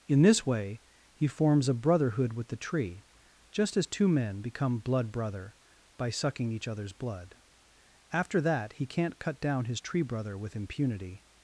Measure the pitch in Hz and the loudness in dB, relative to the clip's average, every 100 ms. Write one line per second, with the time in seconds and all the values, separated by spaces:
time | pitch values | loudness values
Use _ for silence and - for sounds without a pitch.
0 | - 143 180 220 - 113 98 110 - _ | 4 8 8 6 2 -2 -4 -10 -16 _
1 | _ _ 147 - 156 147 131 120 139 170 | _ _ -2 2 4 6 4 0 2 2
2 | 131 107 123 113 117 - - 170 101 90 | 2 0 -2 -2 -8 -8 -4 -4 -4 -8
3 | - _ _ _ _ - 208 208 165 - | -20 _ _ _ _ -2 0 0 -2 2
4 | 202 151 110 98 117 - 135 120 123 131 | 4 4 0 -4 -8 -2 0 0 0 0
5 | 120 117 110 98 95 _ _ _ _ - | 0 -4 -6 -6 -12 _ _ _ _ -6
6 | 120 - 147 - 117 113 - 107 101 - | -4 -2 -4 -2 -4 -4 -6 -8 -8 -8
7 | 123 95 90 - _ _ _ _ _ _ | -8 -8 -14 -20 _ _ _ _ _ _
8 | _ - - 185 151 143 107 - 135 - | _ -4 0 0 2 0 -2 -6 -4 -2
9 | 170 - - 147 147 135 117 117 - 175 | -2 -4 -8 -4 -2 -2 -2 -6 -4 -2
10 | 139 117 107 98 104 110 101 - 139 101 | -2 -4 -6 -8 -8 -8 -8 -2 -2 -2
11 | 92 98 _ _ | -8 -14 _ _